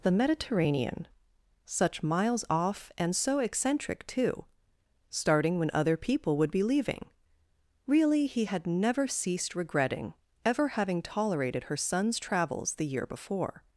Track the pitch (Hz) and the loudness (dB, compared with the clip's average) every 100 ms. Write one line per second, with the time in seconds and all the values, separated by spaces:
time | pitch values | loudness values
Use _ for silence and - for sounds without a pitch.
0 | 190 185 269 320 - 202 156 139 120 - | 4 4 2 0 0 2 4 2 0 -4
1 | - _ _ _ _ _ - - 175 - | -10 _ _ _ _ _ -8 0 0 2
2 | 151 170 220 240 - 160 180 208 - - | -2 0 0 -2 0 0 0 -4 -14 -4
3 | 170 180 - 277 226 - 262 294 - - | -2 0 0 0 0 0 0 0 -4 -8
4 | - - 233 - - _ _ _ _ _ | -6 0 0 -2 -12 _ _ _ _ _
5 | _ - - 151 160 180 156 147 156 160 | _ -2 4 4 4 2 2 2 2 0
6 | - 277 - 147 156 190 208 285 240 - | 0 0 0 2 2 2 2 2 0 -6
7 | - _ _ _ _ _ _ _ - 302 | -12 _ _ _ _ _ _ _ 2 4
8 | 302 302 277 240 208 190 170 175 214 247 | 4 2 2 0 -2 -2 -2 0 0 0
9 | 277 - 185 180 - 175 170 151 131 - | -2 -2 -2 -4 -4 -6 -2 0 0 -2
10 | 107 - _ _ 226 247 294 - 196 175 | -6 -12 _ _ -2 0 0 0 0 -2
11 | - - 214 165 127 123 - 143 - 180 | -2 -2 0 0 0 -2 -4 -4 -2 0
12 | 214 226 - 185 165 - - - 156 131 | 0 -2 -2 -2 0 -2 -6 -4 -4 -2
13 | - - - 196 156 - _ | -4 -10 -6 -4 -4 -8 _